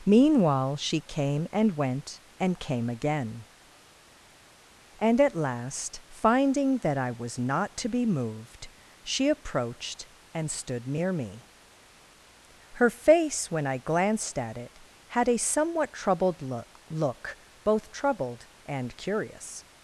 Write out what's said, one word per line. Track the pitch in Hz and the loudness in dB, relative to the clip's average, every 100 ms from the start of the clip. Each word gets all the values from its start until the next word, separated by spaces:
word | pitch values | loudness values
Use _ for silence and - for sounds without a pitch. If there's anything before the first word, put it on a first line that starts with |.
Meanwhile | - 214 294 294 165 135 131 147 | 6 8 8 6 4 4 0 -2
she | - 160 | -2 -4
came | - - 139 147 170 | -4 -2 -2 -2 -2
and | 202 220 147 | 2 2 2
went | 135 127 - - - - | -2 -2 -6 -18 -20 -4
and | 185 175 | -2 -2
came | - 123 117 | -4 -2 -2
again; | 117 147 151 113 117 107 - - - - - - - - - - - - - - - | -2 -2 -2 -4 -8 -16 -20 -20 -20 -20 -20 -20 -20 -20 -20 -20 -20 -20 -20 -20 -2
and | 220 233 | 2 4
at | 285 | 4
last, | 170 143 120 123 - - - - | 2 -2 -2 -6 -8 -10 -12 -18
finding | - 220 247 277 269 269 262 | 0 4 4 4 2 2 2
that | 170 139 | 0 0
I | 127 | -2
was | 117 120 - | -4 -8 -4
not | 123 147 202 - | -2 0 -2 -4
to | 233 | -4
be | 247 240 | -2 0
moved, | 151 117 110 117 - - - - - | 0 -2 -6 -16 -18 -20 -20 -20 -18
she | - - 277 | -8 0 0
approached | 302 - 143 120 120 - - - - - | 0 -2 -4 -4 -8 -12 -12 -18 -20 -12
and | 165 156 | -8 -6
stood | - - 123 123 | -8 -6 -6 -4
near | 151 180 | -2 -2
me. | 175 110 110 - - - - - - - - - - - - - | -2 -6 -10 -20 -20 -20 -20 -20 -20 -20 -20 -20 -20 -20 -20 -20
Her | - 240 | 2 2
face, | - - 339 311 - - | 4 6 6 6 -4 -4
when | 160 135 | -2 -2
I | 131 | -4
glanced | - 165 196 220 - - | 0 2 2 0 -2 -6
at | 113 117 | -6 -8
it, | 120 - - - - | -14 -18 -20 -20 -6
had | 233 247 | 0 2
a | 240 | 2
somewhat | - 294 320 339 285 | 0 0 0 0 -4
troubled | - - 175 185 170 | -2 0 2 2 0
look | 131 120 - - - | -8 -8 -10 -20 -10
look | 160 147 117 - - - - | -4 -4 -4 -12 -14 -20 -4
both | - 214 - | 0 0 -2
troubled | - 277 240 127 120 - - | -2 -2 -2 -6 -8 -18 -20
and | - 143 123 - | -8 -6 -6 -8
curious. | - 208 135 - - - - - | -4 -4 -6 -12 -16 -16 -18 -20